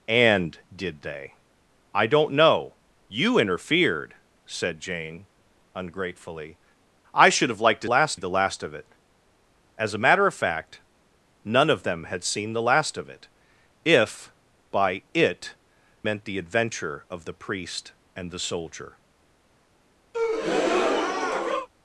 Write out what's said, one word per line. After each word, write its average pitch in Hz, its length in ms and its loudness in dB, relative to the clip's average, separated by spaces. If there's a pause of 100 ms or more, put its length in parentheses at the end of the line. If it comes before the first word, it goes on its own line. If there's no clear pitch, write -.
"And 110 520 4 (160)
did 87 280 -8
they?" 71 320 -12 (580)
"I 104 140 2
don't 147 260 2
know. 135 440 4 (300)
You 196 300 0
interfered," 101 800 0 (320)
said 85 320 -6
Jane 85 480 -10 (480)
ungratefully. 87 840 -10 (560)
"I 156 160 10
should 160 220 2
have 104 100 -6
liked 113 200 4
to 110 80 -6
last 127 340 2
the 92 140 -6
last 95 340 0
of 76 100 -10
it." 76 220 -16 (840)
As 107 160 -2
a 107 60 -6
matter 170 260 4
of 180 80 0
fact, - 480 -6 (640)
none 131 260 4
of 104 140 0
them 85 220 -4
had 90 180 -8
seen 110 300 -6
the 117 100 -2
last 135 340 0
of 78 120 -12
it, - 180 -20 (560)
if 135 480 2 (400)
by 98 320 0 (100)
"it" 113 440 0 (480)
Meant 107 220 -4
the 95 120 -6
adventure 90 680 -4
of 87 160 -12
the 87 100 -12
Priest - 600 -10 (200)
and 90 160 -12
the 87 80 -12
Soldier. - 600 -10 (2750)